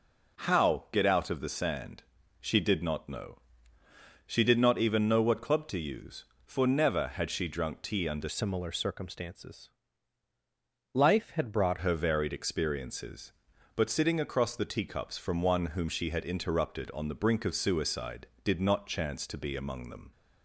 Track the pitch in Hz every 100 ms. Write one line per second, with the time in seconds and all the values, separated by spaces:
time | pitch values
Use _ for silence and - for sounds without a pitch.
0 | _ _ _ - - 180 101 73 - 107
1 | 98 90 - 80 73 - 87 71 52 50
2 | _ _ _ _ - 110 87 90 82 76
3 | - 65 50 - _ - _ _ _ -
4 | - - - - 113 117 123 98 113 107
5 | 107 113 113 113 - 156 151 92 76 60
6 | - - - _ _ - 127 139 151 87
7 | 67 - 85 - 87 78 80 - - 104
8 | 82 76 78 - 104 92 85 - 104 -
9 | 92 - 87 - 82 - - _ _ _
10 | _ _ _ _ _ _ _ _ _ 127
11 | 147 214 - - 123 107 92 90 90 82
12 | 82 78 76 73 - - 78 71 64 -
13 | 57 50 - _ _ _ _ - - -
14 | 156 165 143 127 117 - 104 - 90 67
15 | - - - 85 90 90 85 82 82 -
16 | 82 82 78 90 - 82 76 - 65 69
17 | 76 71 110 113 95 - 101 85 73 -
18 | 60 60 - _ 104 87 95 101 - -
19 | 78 69 - 76 71 67 67 65 60 53
20 | 50 _ _ _